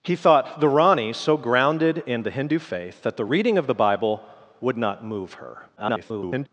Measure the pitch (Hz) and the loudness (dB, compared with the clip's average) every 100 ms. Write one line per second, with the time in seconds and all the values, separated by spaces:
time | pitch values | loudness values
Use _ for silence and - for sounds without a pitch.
0 | - 175 180 147 - - 147 143 175 165 | -4 2 6 4 2 0 2 6 6 4
1 | 110 117 - 156 123 123 139 160 160 160 | 0 -4 0 0 2 2 2 2 0 0
2 | 139 120 104 110 139 160 - 90 90 - | -4 -4 -4 -4 -2 -4 -4 -10 -10 -6
3 | 117 - 107 160 226 202 135 110 104 101 | -6 -4 -2 0 2 0 0 0 2 2
4 | 107 107 - - - _ 123 117 110 95 | -2 -4 -8 -20 -20 _ -4 -2 -4 -4
5 | 110 104 92 - 60 58 - _ 107 107 | -8 -8 -10 -14 -18 -18 -20 _ -4 -4
6 | - 107 92 131 139 | -6 -8 -6 -6 -6